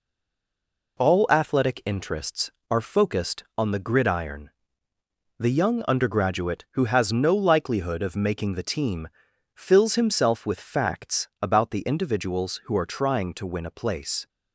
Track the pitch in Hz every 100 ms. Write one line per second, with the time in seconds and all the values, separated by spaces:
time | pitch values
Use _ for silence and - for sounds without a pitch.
0 | _ _ _ _ _ _ _ _ _ _
1 | 127 185 214 156 151 143 131 - - 98
2 | - 78 - - - _ _ 113 - 208
3 | 208 95 85 - _ - 107 101 92 127
4 | 117 87 78 73 73 _ _ _ _ _
5 | _ _ _ _ 117 135 196 240 - 127
6 | 120 101 95 92 87 85 - - 117 127
7 | 101 113 151 202 190 160 - 110 85 85
8 | 95 101 104 107 101 90 90 - 135 85
9 | 80 _ _ _ _ - - 190 220 240
10 | 226 - 120 117 107 110 - 151 107 -
11 | - - - _ 101 107 113 104 - 156
12 | 165 104 92 92 92 - - 101 85 -
13 | 135 127 90 85 95 87 82 - 117 82
14 | 69 - - _ _